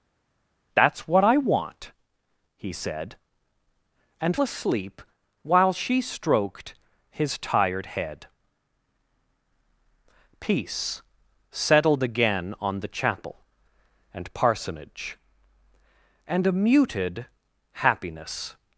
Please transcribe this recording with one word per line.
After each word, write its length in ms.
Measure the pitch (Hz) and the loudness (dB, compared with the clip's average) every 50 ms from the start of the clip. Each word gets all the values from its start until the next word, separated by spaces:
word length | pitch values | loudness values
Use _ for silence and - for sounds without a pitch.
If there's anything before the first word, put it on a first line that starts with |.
| _ _ _ _ _ _ _ _ _ _ _ _ _ _ _ | _ _ _ _ _ _ _ _ _ _ _ _ _ _ _
'That's 340 | - 117 147 - - - | 4 4 4 2 -4 -6
what 160 | - 165 185 190 | 2 2 4 4
I 140 | 214 254 | 4 2
want,' 540 | 294 277 226 143 95 80 80 - _ - - _ _ _ _ _ _ _ _ _ _ _ _ _ | 2 2 0 0 0 -2 -6 -12 _ -20 -20 _ _ _ _ _ _ _ _ _ _ _ _ _
he 160 | _ - 95 | _ -8 -8
said, 440 | 85 - - - 78 78 80 104 - _ _ _ _ _ _ _ _ _ _ _ _ _ _ _ _ _ _ _ _ _ | -6 -4 -6 -6 -6 -6 -8 -10 -12 _ _ _ _ _ _ _ _ _ _ _ _ _ _ _ _ _ _ _ _ _
and 160 | 156 170 180 - | -2 -2 0 0
asleep 640 | 277 - - - - 208 143 104 92 101 _ - - _ _ _ _ _ _ _ | -2 -2 -2 -4 -2 0 0 0 -2 -6 _ -16 -20 _ _ _ _ _ _ _
while 300 | _ 147 175 180 190 190 | _ 2 4 4 4 4
she 280 | 175 - - - 247 254 | 2 -2 -2 0 0 -2
stroked' 720 | 247 - - - - 160 135 110 101 98 _ - - - - _ _ _ _ _ _ _ | -2 -4 -12 -6 2 4 4 4 2 0 _ -14 -18 -18 -20 _ _ _ _ _ _ _
his 280 | _ - 151 139 - - | _ -4 -2 -2 -2 -8
tired 480 | - - - 110 98 92 92 95 95 | -4 0 2 2 2 2 0 -4 -8
head. 400 | - - - 87 78 76 76 - - _ _ _ _ _ _ _ _ _ _ _ _ _ _ _ _ _ _ _ _ _ _ _ _ _ _ _ _ _ _ _ _ _ _ _ _ _ _ _ _ _ _ | -6 -6 -6 -6 -6 -8 -14 -18 -20 _ _ _ _ _ _ _ _ _ _ _ _ _ _ _ _ _ _ _ _ _ _ _ _ _ _ _ _ _ _ _ _ _ _ _ _ _ _ _ _ _ _
Peace 640 | - - 208 139 87 - - - - - - - _ _ _ _ _ _ _ _ _ _ | -2 -2 -2 -2 -2 -6 -8 -8 -8 -8 -10 -12 _ _ _ _ _ _ _ _ _ _
settled 520 | - - - - 156 151 151 160 151 131 | -10 -8 2 4 4 6 6 4 2 2
again 520 | 127 120 110 120 117 110 101 92 87 92 107 - | 0 -2 2 2 2 2 2 -2 -4 -6 -8 -4
on 200 | 101 98 98 98 | -4 -4 -2 -4
the 140 | 92 - - | -6 -8 -6
chapel 500 | - - 120 98 - - - - _ _ _ _ _ _ _ _ _ _ _ _ _ _ _ - | -2 -2 -2 -2 -2 -10 -14 -14 _ _ _ _ _ _ _ _ _ _ _ _ _ _ _ -12
and 180 | - 90 - | -12 -12 -10
parsonage, 840 | _ - - 120 110 - - 101 82 76 73 - _ - - - - _ _ _ _ _ _ _ _ _ _ _ _ _ _ _ _ _ _ _ _ _ _ | _ 2 2 2 2 0 -6 -8 -8 -10 -12 -16 _ -14 -14 -14 -14 _ _ _ _ _ _ _ _ _ _ _ _ _ _ _ _ _ _ _ _ _ _
and 200 | - 160 185 180 | -2 -2 2 2
a 60 | 196 | 2
muted 720 | 180 185 202 226 254 294 269 - - 101 92 90 87 107 127 - _ _ _ _ _ _ _ _ | 2 2 4 6 6 6 4 4 0 -2 -2 -2 -4 -8 -12 -12 _ _ _ _ _ _ _ _
happiness. 840 | _ - - 131 113 - - 87 80 78 78 - - - - - - _ _ _ _ | _ 2 2 2 2 2 -6 -10 -10 -10 -12 -12 -12 -12 -12 -14 -16 _ _ _ _